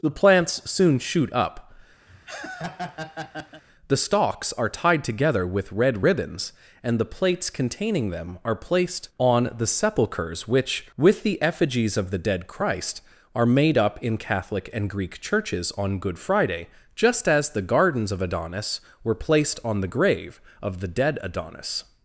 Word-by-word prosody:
The 155 Hz, -, +1 dB
plants 185 Hz, +2 st, +5 dB
soon 175 Hz, -8 st, +5 dB
shoot 125 Hz, -, 0 dB
up; -, -, -3 dB, 2.1 s
the 135 Hz, -, +3 dB
stalks 205 Hz, +10 st, +1 dB
are -, -, -1 dB
tied 170 Hz, -4 st, +3 dB
together 120 Hz, -, +1 dB
with 95 Hz, +1 st, -4 dB
red 115 Hz, -2 st, +2 dB
ribbons, -, -, +1 dB, 0.3 s
and 115 Hz, -1 st, 0 dB
the 115 Hz, -, -2 dB
plates 180 Hz, -1 st, 0 dB
containing 140 Hz, -, -2 dB
them 85 Hz, +2 st, -9 dB
are 115 Hz, -, +1 dB
placed 180 Hz, +6 st, -1 dB
on 125 Hz, -1 st, +4 dB
the 115 Hz, -, -1 dB
sepulchres 95 Hz, -, 0 dB
which, 130 Hz, +2 st, +1 dB
with 195 Hz, +9 st, +5 dB
the 200 Hz, -8 st, -1 dB
effigies 140 Hz, -, +1 dB
of 95 Hz, -2 st, -2 dB
the 100 Hz, -, -2 dB
dead 95 Hz, -1 st, -2 dB
Christ, -, -, -3 dB, 0.3 s
are 120 Hz, 0 st, +3 dB
made 140 Hz, +6 st, +5 dB
up 105 Hz, -, +3 dB
in 110 Hz, -2 st, -1 dB
Catholic -, -, -4 dB
and 105 Hz, -1 st, -3 dB
Greek 95 Hz, -2 st, -7 dB
churches 210 Hz, -, -1 dB
on 100 Hz, -1 st, -3 dB
Good 90 Hz, -3 st, -6 dB
Friday, -, -, 0 dB, 0.3 s
just 240 Hz, -2 st, +3 dB
as 150 Hz, -1 st, +4 dB
the 100 Hz, -9 st, -4 dB
gardens 120 Hz, -, +3 dB
of 95 Hz, -1 st, -4 dB
Adonis 90 Hz, +3 st, -4 dB, 0.2 s
were 110 Hz, -1 st, 0 dB
placed 155 Hz, -1 st, +2 dB
on 110 Hz, -3 st, -2 dB
the 95 Hz, -, -2 dB
grave 90 Hz, -, 0 dB, 0.2 s
of 95 Hz, -3 st, -6 dB
the 100 Hz, -, -5 dB
dead 135 Hz, -, 0 dB
Adonis. 95 Hz, -3 st, -6 dB
120 Hz, 155 wpm, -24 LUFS, 100-160 Hz, 2.1 s, plants